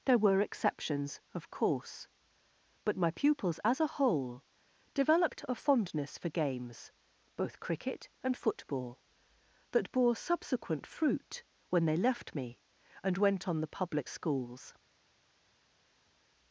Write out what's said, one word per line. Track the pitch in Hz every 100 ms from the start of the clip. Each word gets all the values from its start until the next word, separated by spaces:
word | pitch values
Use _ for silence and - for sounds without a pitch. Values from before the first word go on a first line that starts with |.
There | - 240
were | 202 196
exceptions, | 208 - 220 - - 143 143 - _
of | - -
course, | - 214 131 - - - _ _ _ _ _ _ _
but | - 185
my | 170
pupils | - 285 294 185 160
as | 220 262
a | 311 -
whole | 269 156 127 123 _ _ _ _ _
developed | - 269 330 339 - -
a |
fondness | 240 - 262 196 156 139 -
for | 170
games, | 165 147 131 123 120 - _ _ _ _
both | - 147 -
cricket | - 165 254 - - _
and | 254 247
football, | - - - 135 123 123 _ _ _ _ _ _ _
that | 240 190
bore | 254 240
subsequent | 233 - 339 - 254 - 151 -
fruit | - 302 196 _ - _ _ _
when | 180
they | 160 160
left | 233 240 -
me | 156 123 120 _ _ _ -
and | 196 180
went | 202 196
on | 185 160
the | 156
public | - 180 147 -
schools. | - 165 139 120 123 - - _ _ _ _ _ _ _ _ _ _ _ _ _ _ _ _ _